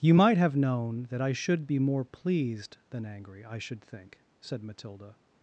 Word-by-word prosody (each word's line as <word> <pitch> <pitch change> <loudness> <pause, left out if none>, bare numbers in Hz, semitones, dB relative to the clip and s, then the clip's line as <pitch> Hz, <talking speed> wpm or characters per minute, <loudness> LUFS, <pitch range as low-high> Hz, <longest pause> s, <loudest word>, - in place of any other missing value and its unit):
"You 165 +1 +9
might 200 +5 +8
have 175 -4 +4
known 125 -3 -1
that 125 +1 -5
I 135 0 0
should 160 +3 -1
be 140 -2 0
more 135 -1 +1
pleased 125 - -4
than 120 -4 -8
angry, 100 -1 -15
I 115 0 -11
should 110 0 -10
think," 100 -4 -19 0.2
said - - -9
Matilda. 105 -1 -16
125 Hz, 190 wpm, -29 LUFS, 105-140 Hz, 0.2 s, You